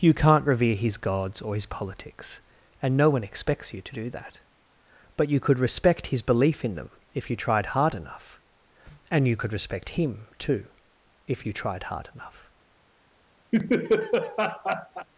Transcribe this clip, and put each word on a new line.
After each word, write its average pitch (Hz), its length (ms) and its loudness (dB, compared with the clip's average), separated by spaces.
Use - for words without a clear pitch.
You 160 140 8
can't 151 320 6
revere 120 260 4
his 104 240 0
gods 95 460 -4
or 107 100 -4
his 104 140 -2
politics, - 760 -10
and 131 160 2
no 147 140 6
one 127 120 0
expects - 480 -2
you 95 120 -12
to - 100 -14
do 113 160 -8
that, - 300 -12
but 147 140 2
you 143 100 4
could 131 200 4
respect 147 480 2
his 127 160 -2
belief 131 420 2
in 110 80 -4
them 80 160 -10
if - 160 -8
you 120 60 -2
tried 107 420 0
hard 151 160 2
enough; - 480 -14
and 143 160 4
you 117 80 4
could 107 180 -4
respect - 460 -4
him, 110 260 -2
too, 110 300 -2
if - 180 -6
you 104 80 -4
tried 95 300 -6
hard - 320 -8
enough. - 360 -20